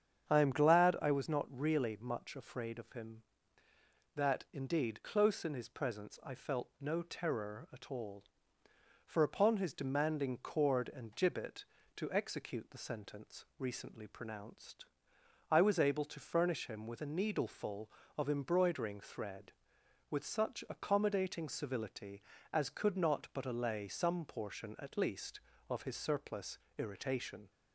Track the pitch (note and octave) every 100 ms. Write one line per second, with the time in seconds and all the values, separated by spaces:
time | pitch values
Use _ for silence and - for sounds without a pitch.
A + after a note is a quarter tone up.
0 | _ _ _ D3+ C#3+ C3 D3+ E3+ F3+ E3+
1 | D3 C#3+ C3+ D3+ - B2+ D3+ D#3 A#2+ G#2
2 | A#2+ A#2+ - C3+ - C3 A2+ A#2 A2 B2
3 | A2+ A2+ _ _ _ _ _ _ _ _
4 | _ - C#3+ C3 - D3 C3 E3 A#2 G#2+
5 | - G#3 G#3+ - D#3+ C3+ - - C3+ G#2
6 | G#2+ - - B2+ - C3 - _ C#3 E3
7 | E3+ - E3+ A#2+ G#2 G#2+ - - - B2+
8 | G#2+ G2+ _ _ _ _ _ _ _ _
9 | _ E3+ D3 - G#3 G#3+ F3+ - C3+ C#3+
10 | D#3 D#3 C3+ B2 - - D3 C3 B2 C3+
11 | A2+ - F3+ B2 G#2+ - - _ _ -
12 | D#3 G3+ - C#3+ - A#2+ - - - A2+
13 | G2+ G#2 - - - _ C3 - C3 A2+
14 | G#2+ - A2+ G#2+ G#2 - - - - _
15 | _ _ _ _ _ D#3 G3+ F3 C#3+ C#3+
16 | C#3+ - - E3+ F3+ E3 - A2 A2 A#2
17 | C#3+ D#3+ G#3+ D#3+ A#2 - A2 G2+ A2 -
18 | - - C3 C#3+ C3 F3+ F3+ D#3+ A2 G2+
19 | - - G#2+ G2 G2 _ _ _ _ _
20 | _ D3 - - A3 - - - - G3+
21 | G#3 G3 F#3+ - D#3+ - C3 B2 G#2+ -
22 | G2+ G2+ - - - D#3 C#3 - G#3 F#3
23 | E3 C#3 - - B2+ A#2+ A#2+ G#2+ G2+ -
24 | E3+ F3+ D#3 - G#2 - G#2 - C#3 -
25 | D#3+ F#2+ - - _ - _ B2 - -
26 | - C#3+ - G#2 - - _ - A2+ G2
27 | C#3 C3 - G2 G#2 _ _